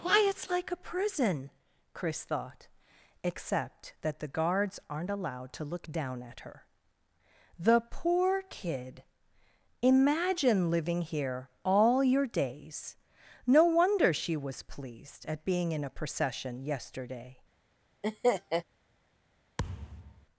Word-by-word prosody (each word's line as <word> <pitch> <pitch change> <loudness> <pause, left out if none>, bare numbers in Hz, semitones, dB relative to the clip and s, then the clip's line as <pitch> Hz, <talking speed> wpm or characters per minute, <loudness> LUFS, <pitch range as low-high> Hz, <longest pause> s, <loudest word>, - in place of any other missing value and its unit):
Why 415 +4 +6
it's 390 - -3
like 360 0 -1
a 355 0 -4
prison! 260 - -1 0.4
Chris - - -3
thought, - - -6 0.5
except - - -4
that 155 -1 -3
the 150 - -5
guards 180 +7 0
aren't 155 +6 -4
allowed 135 -11 -5
to 155 - -6
look 165 +1 -8
down 130 -6 -4
at 120 - -15
her. - - -15 1.0
The 230 +6 +6
poor 360 +9 +1
kid! 130 -9 -7 0.8
Imagine 265 - +4
living 170 +1 0
here 135 -5 -4 0.2
all 220 +7 +6
your 270 +1 +4
days! 145 - -4 0.5
No 300 +7 +8
wonder 340 - +5
she 160 +1 -1
was 140 -2 -7
pleased 130 0 -13
at 155 0 -5
being 175 -3 0
in 150 -2 -2
a 140 - -5
procession 130 -3 -4
yesterday! 130 -3 -7
170 Hz, 110 wpm, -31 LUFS, -, 1.0 s, No